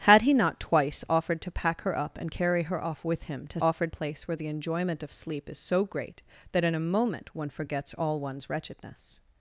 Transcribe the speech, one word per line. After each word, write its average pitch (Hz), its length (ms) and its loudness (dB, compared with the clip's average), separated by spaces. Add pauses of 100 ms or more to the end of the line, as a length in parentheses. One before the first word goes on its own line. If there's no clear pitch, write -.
Had 214 180 10
he 277 100 6
not 190 260 4
twice 147 480 2
offered 165 340 0
to 175 100 -8
pack - 300 -2
her 190 140 -2
up 147 240 -4
and - 140 -6
carry 175 320 0
her 165 180 -4
off 160 220 -6
with 165 220 -2
him 147 240 -8
to - 100 -6
offered 165 340 2
place - 360 -8
where 165 80 -2
the 151 120 -6
enjoyment 160 560 -2
of 143 80 -10
sleep - 360 -6
is - 120 -8
so 185 240 2
great, - 400 -8 (300)
that 175 100 4
in 165 100 2
a 160 60 0
moment 180 560 -2
one 151 140 -4
forgets 143 440 -6
all 156 260 -2
one's 139 300 -8
wretchedness? - 720 -10 (180)